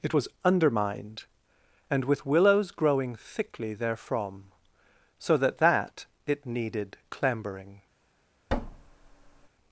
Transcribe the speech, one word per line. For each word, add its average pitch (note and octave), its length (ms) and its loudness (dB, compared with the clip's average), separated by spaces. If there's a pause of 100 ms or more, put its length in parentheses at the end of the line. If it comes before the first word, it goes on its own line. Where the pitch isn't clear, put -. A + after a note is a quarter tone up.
It - 120 -2
was C#3+ 160 0 (160)
undermined, A2 760 0 (640)
and C#3 160 -2
with C#3 200 0
willows F#3+ 460 4
growing C3+ 440 0
thickly - 580 -8
therefrom, G#2 800 -6 (680)
so - 200 2
that B2+ 220 0
that D#3 480 2 (220)
it C#3+ 180 -2
needed A2+ 520 -6 (140)
clambering. G2 680 -4 (1900)